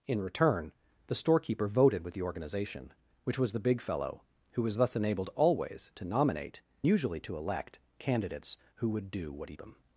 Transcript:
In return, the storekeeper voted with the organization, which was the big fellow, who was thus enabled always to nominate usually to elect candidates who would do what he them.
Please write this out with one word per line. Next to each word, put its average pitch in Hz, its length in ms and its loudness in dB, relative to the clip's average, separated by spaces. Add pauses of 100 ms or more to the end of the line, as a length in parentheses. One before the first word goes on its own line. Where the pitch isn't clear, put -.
In 110 140 0
return, 95 500 2 (360)
the 120 80 -2
storekeeper 123 520 4
voted 110 360 6
with 85 100 -8
the 95 80 -6
organization, 82 720 -6 (300)
which 127 140 -2
was 127 140 2
the 110 80 -4
big 120 220 2
fellow, 69 420 -4 (300)
who 123 80 0
was 110 160 -2
thus 123 180 2
enabled 104 400 0
always 107 600 0
to - 100 -10
nominate 92 560 -2 (240)
usually 143 340 2
to - 160 -8
elect 80 420 -6 (200)
candidates 107 580 -2 (200)
who 117 140 -2
would 104 200 -6
do 87 220 -6
what 73 160 -10
he 78 100 -12
them. - 200 -18 (200)